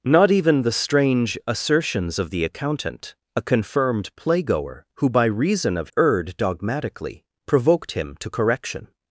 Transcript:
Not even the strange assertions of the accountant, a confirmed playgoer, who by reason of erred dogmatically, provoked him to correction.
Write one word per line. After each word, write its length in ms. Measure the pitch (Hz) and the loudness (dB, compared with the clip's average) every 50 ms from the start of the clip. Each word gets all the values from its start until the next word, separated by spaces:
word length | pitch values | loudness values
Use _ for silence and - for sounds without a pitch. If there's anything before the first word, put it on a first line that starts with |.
| - | 4
Not 280 | 123 147 165 196 185 | 6 6 6 6 6
even 320 | 202 196 156 165 151 135 120 | 4 4 4 4 2 4 2
the 80 | 117 | 0
strange 680 | 110 - - - 143 143 139 135 127 123 120 113 - - _ | 0 -2 -4 0 2 2 4 4 2 2 0 -2 -4 -6 _
assertions 720 | - 113 - - - 151 - - - - 101 90 85 82 | -6 -6 -4 0 0 0 0 0 -2 -4 -2 -2 -2 -2
of 140 | - 90 78 | -4 -4 -2
the 120 | 92 87 80 | -2 -2 -2
accountant, 680 | 80 - - 139 143 151 139 - 80 60 58 - - - _ _ _ _ | -4 -4 -6 -4 -4 -4 -4 -6 -8 -8 -10 -18 -20 -20 _ _ _ _
a 60 | 120 | -6
confirmed 680 | - - 131 117 107 - - 143 131 131 120 107 95 - _ | 0 0 0 0 0 0 -2 0 0 0 -2 -2 -4 -8 _
playgoer, 680 | - - 156 170 180 165 117 95 76 73 67 65 78 _ _ _ | -8 -2 -2 0 0 0 0 -2 -2 -2 -6 -12 -16 _ _ _
who 140 | - 143 131 | -2 -2 2
by 140 | 113 123 117 | 2 2 2
reason 520 | 113 104 107 139 180 214 185 - 110 90 | 2 0 0 0 0 0 0 0 -2 -2
of 120 | 85 76 - _ | -2 -6 -2 _
erred 400 | - 165 156 117 92 82 85 85 | 2 4 4 2 0 -2 -6 -4
dogmatically, 880 | - 113 95 87 82 101 104 127 147 147 107 _ - - 64 - - _ _ _ _ _ | -2 -2 -2 -2 -4 -4 -6 -6 -4 -6 -8 _ -8 -10 -10 -10 -12 _ _ _ _ _
provoked 460 | - 147 135 120 151 175 170 - - | 0 0 2 4 4 2 2 0 -6
him 240 | - 101 78 71 71 - | -6 -6 -6 -6 -10 -12
to 80 | - - | -12 -8
correction. 580 | - - 107 110 120 - - - - - 113 _ _ _ _ _ | -4 -2 0 0 0 -2 -4 -12 -12 -12 -14 _ _ _ _ _